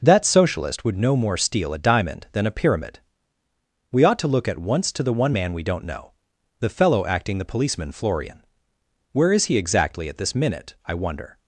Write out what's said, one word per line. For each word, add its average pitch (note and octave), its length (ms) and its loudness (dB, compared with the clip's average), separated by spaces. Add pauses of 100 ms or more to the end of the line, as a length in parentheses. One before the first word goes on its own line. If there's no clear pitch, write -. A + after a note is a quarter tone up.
That F#3 220 6
Socialist D#2+ 580 2
would G#2+ 140 -2
no B2 180 2
more G#2+ 220 0
steal D#2+ 380 -2
a - 20 -10
diamond G2+ 540 0
than G#2 160 0
a A2 100 -4
Pyramid. E2+ 420 -2 (920)
We B2+ 120 4
ought G#3+ 160 6
to E3 80 -4
look C3 200 0
at G2 100 -6
once A2 360 -4
to D3+ 100 -4
the B2+ 100 0
one B2 220 0
man F2+ 200 -2
we E2 100 -6
don't F2 200 -4
know. - 280 -12 (500)
The A#2 80 -2
fellow C#3+ 360 2
acting F#2+ 320 -4
the F#2 80 -4
policeman A2+ 460 -4
Florian. F2+ 540 -4 (680)
Where E3+ 220 2
is G#3 120 2
he C#3+ 120 0
exactly E2+ 500 0
at C#2+ 100 -10
this - 160 -6
minute, B2+ 420 -4 (100)
I E2+ 80 -6
wonder." E2+ 420 -6 (120)